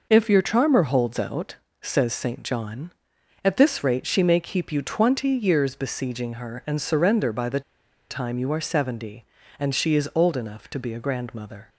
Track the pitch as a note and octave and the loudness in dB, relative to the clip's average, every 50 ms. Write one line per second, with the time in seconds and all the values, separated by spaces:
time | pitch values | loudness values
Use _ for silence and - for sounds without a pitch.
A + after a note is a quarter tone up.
0 | _ _ A3 A3+ G#3+ - G3+ F#3+ F#3 - - A#3 C#4 D#4+ C#4 G#3+ D#3+ A#2 C#3+ C3 | _ _ 6 6 6 6 4 4 4 4 2 2 4 6 6 4 4 4 2 2
1 | A#2+ A#2 - - G2+ G2 A2 C#3+ F#3+ - - _ _ _ _ _ - - - D3 | 2 2 -2 -4 -4 -2 -4 -6 -6 -8 -14 _ _ _ _ _ -12 0 2 2
2 | B2+ A#2+ - - - A#2+ A#2+ - A#2 - C3 A#2 A2 G#2 G#2+ A#2+ D#3 F3 _ _ | 2 2 -2 -4 -6 -6 -6 -6 -6 -6 -4 -4 -4 -6 -8 -8 -10 -10 _ _
3 | _ _ _ _ _ _ _ _ - G3 - - C#4 - - - - C3+ B2 C3 | _ _ _ _ _ _ _ _ -2 -2 6 6 4 4 4 -2 0 0 0 0
4 | - - - G3+ F3+ F3 E3+ F3 - - - F#3 E3+ - D3+ C#3+ C#3 - - - | -2 -2 0 2 4 4 4 2 2 -2 -4 -4 -2 -2 -4 -4 -4 -4 0 2
5 | G#3+ B3 C4+ C4 - C#4 C4+ B3+ A3 F#3+ E3+ D3 C#3 C3+ - _ C3+ B2+ - - | 2 2 2 2 0 -2 -2 0 2 2 2 4 2 0 -2 _ -8 -6 -4 -6
6 | C#3 B2+ A#2+ A#2+ B2 A#2 A#2 A#2 A#2+ A#2 A#2 B2+ _ - D3+ D3+ - - E3 D3 | -6 -6 -4 -6 -6 -6 -6 -8 -10 -10 -10 -10 _ -4 -4 -4 -2 0 0 2
7 | D#3+ F#3+ A#3 A3 D#3 A#2+ G#2+ B2 A#2+ B2 A#2+ C#3 - _ _ _ _ _ _ _ | 4 4 2 2 0 0 -2 -2 -4 -2 -2 -4 -6 _ _ _ _ _ _ _
8 | _ _ - C3 B2+ A#2+ B2 B2 B2+ C3 D3+ D#3+ - - - D3+ C3+ B2+ A#2+ A2 | _ _ -8 -6 -4 -4 -2 -2 -2 -2 -4 -4 -4 -2 0 0 0 0 -4 -6
9 | A2+ G#2 G#2 A2 _ _ _ _ _ - - - C#3+ C#3 C3 - - D#3+ D#3 D3 | -8 -12 -12 -14 _ _ _ _ _ -20 -8 -4 -4 -2 -2 -2 0 2 2 2
10 | C#3 - _ D#3+ E3+ F3+ C#3+ C3 A2+ G#2+ G#2 G#2 - - - C3+ B2 A#2+ A2+ A#2 | 0 0 _ 2 2 2 0 -2 -6 -6 -10 -12 -14 -10 -8 -6 -6 -6 -8 -4
11 | A2+ C#3+ C3 B2 B2 A#2 - A2 G#2+ G#2 G#2+ G2+ G2 _ _ | -4 -4 -4 -4 -6 -8 -8 -10 -12 -10 -12 -16 -16 _ _